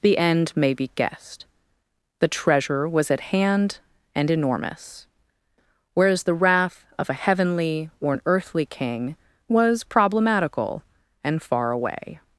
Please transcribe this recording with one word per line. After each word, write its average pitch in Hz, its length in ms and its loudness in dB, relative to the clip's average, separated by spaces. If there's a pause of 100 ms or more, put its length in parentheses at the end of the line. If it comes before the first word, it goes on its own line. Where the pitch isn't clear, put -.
The 208 160 6
end 165 380 2
may 139 180 2
be 131 220 -6
guessed. - 500 -6 (720)
The 165 80 2
treasure 143 600 0
was 160 240 0
at 135 80 0
hand 196 600 0 (340)
and 147 160 0
enormous, - 800 -4 (840)
whereas 185 300 2
the 180 100 0
wrath 180 520 2 (140)
of 143 100 -4
a 135 40 -4
Heavenly 170 760 0 (100)
or 143 140 -2
an 135 140 -2
earthly 175 400 0
king 123 500 -6 (320)
was 226 360 2
problematical 208 1000 0 (400)
and 156 200 -2
far 120 300 -2
away. 120 480 -6 (200)